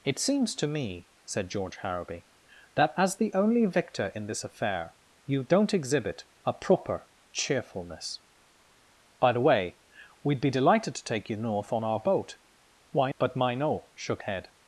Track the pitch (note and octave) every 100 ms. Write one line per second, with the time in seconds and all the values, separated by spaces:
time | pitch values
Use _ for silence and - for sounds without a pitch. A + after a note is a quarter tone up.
0 | - - - C#4 A#3 - D3 D3+ A#2 F2+
1 | - _ - A2+ F#2 G#2 F#2 - G2+ F2+
2 | E2+ E2+ _ _ _ - - - D#3 -
3 | F#3 - G#3+ F#3+ G#3+ A#3+ G#3+ F3 - -
4 | G2+ G#2+ G#2 - G#2 - A2 F#2 E2 _
5 | _ _ - C#3 B2+ F3+ G#3 G3 C3 C#3+
6 | G2+ - - _ - - - F#3 - F2+
7 | - _ _ - - C3+ - G2+ F2 D#2+
8 | - - _ _ _ _ _ _ _ _
9 | _ _ B2+ A#2 D3 A#2+ F2+ - _ -
10 | - _ C#3+ C#3 C#3 B2+ C#3+ A3 F3 -
11 | - A2+ - G#2+ A#2 G#2 - A#2 A2 A2
12 | F#3+ F3 - - _ _ _ _ _ D3+
13 | C3 - B2+ B2+ B2 B2 D3+ G2 - -
14 | - G#2+ - F#2+ - _